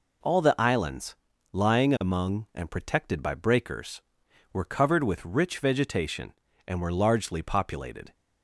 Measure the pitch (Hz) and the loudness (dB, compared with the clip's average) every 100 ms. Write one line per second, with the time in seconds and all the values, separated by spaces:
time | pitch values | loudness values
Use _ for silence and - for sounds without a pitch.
0 | _ _ 147 180 151 - 120 123 78 65 | _ _ 0 4 4 4 2 2 0 -6
1 | - - _ _ _ 92 107 117 139 139 | -12 -16 _ _ _ 2 4 4 4 2
2 | 92 90 92 104 110 - 87 87 - 156 | 2 0 0 -4 -6 -10 -6 -8 -2 -4
3 | - 80 65 69 110 123 - 58 - - | -2 -4 -4 -2 2 0 0 -12 -12 -16
4 | _ _ _ _ _ 95 87 - 143 170 | _ _ _ _ _ -6 -6 0 2 4
5 | 127 85 87 107 180 - 135 131 139 101 | 2 -2 -2 -2 -2 -2 -2 0 0 -2
6 | 78 - 57 _ _ _ - 90 87 90 | -2 -6 -10 _ _ _ -6 -4 -2 2
7 | 107 117 - 82 - 101 - 71 64 55 | 2 2 -2 -6 -2 -2 -2 -8 -10 -12
8 | - _ _ _ | -18 _ _ _